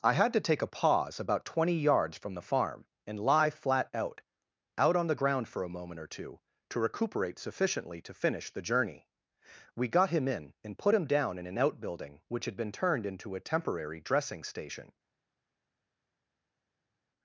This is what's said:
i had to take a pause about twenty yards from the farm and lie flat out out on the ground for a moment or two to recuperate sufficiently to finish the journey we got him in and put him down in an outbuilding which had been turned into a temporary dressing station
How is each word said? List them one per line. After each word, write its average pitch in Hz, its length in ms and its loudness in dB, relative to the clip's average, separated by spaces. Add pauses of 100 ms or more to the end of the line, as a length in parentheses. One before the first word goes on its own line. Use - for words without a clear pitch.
i 120 100 6
had 214 200 4
to 220 80 4
take 156 220 2
a 104 100 -6
pause 98 460 2
about 104 260 0
twenty 170 320 0
yards 123 400 4
from 101 160 -6
the 90 80 -6
farm 95 460 -2 (180)
and 107 140 -6
lie 151 320 4
flat 131 420 2
out 110 280 -4 (540)
out 156 200 4
on 175 100 2
the 160 160 0
ground 135 260 2
for - 140 -4
a 90 80 -2
moment 87 300 -8
or 78 80 -10
two 73 320 -10 (300)
to 123 100 -2
recuperate 113 580 0
sufficiently 92 640 -4
to - 180 -14
finish 113 320 0
the 95 140 -8
journey 107 420 -2 (680)
we 123 120 0
got 175 220 4
him 143 180 2
in 82 360 -4
and 107 160 -10
put 208 160 4
him 185 120 2
down 131 320 2
in 87 80 -8
an 95 120 -6
outbuilding 90 720 -2
which 120 160 -4
had 104 100 -6
been 107 160 -4
turned 143 340 -2
into 95 300 -6
a 92 60 -6
temporary 85 580 -2
dressing 107 460 -2
station - 480 -10 (2250)